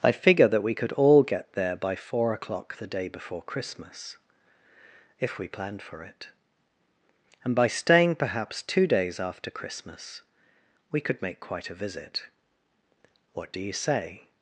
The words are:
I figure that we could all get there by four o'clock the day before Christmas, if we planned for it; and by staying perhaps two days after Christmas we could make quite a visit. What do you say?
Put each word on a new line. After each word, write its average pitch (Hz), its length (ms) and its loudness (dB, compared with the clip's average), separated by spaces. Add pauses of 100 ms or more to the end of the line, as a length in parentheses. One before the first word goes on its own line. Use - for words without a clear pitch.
I 120 80 8
figure 165 360 6
that 104 160 2
we 110 100 0
could - 200 -4
all 143 280 8
get - 320 -2
there 92 220 -2
by 95 200 -2
four 117 380 -2
o'clock - 440 -8
the 107 100 -10
day 95 200 -6
before 90 360 -10
Christmas, - 720 -12 (1000)
if - 180 -4
we 92 100 -8
planned 98 340 -10
for 80 220 -16
it; - 260 -18 (1120)
and 127 100 0
by 120 140 4
staying 170 480 4
perhaps 113 460 -6
two - 260 2
days 92 320 0
after 92 320 -6
Christmas - 720 -14 (680)
we 151 100 -2
could - 200 -4
make 92 180 -6
quite - 300 -8
a 85 60 -12
visit. 85 480 -8 (1080)
What - 200 -10
do 95 80 -10
you 98 140 -6
say? 98 540 -4 (140)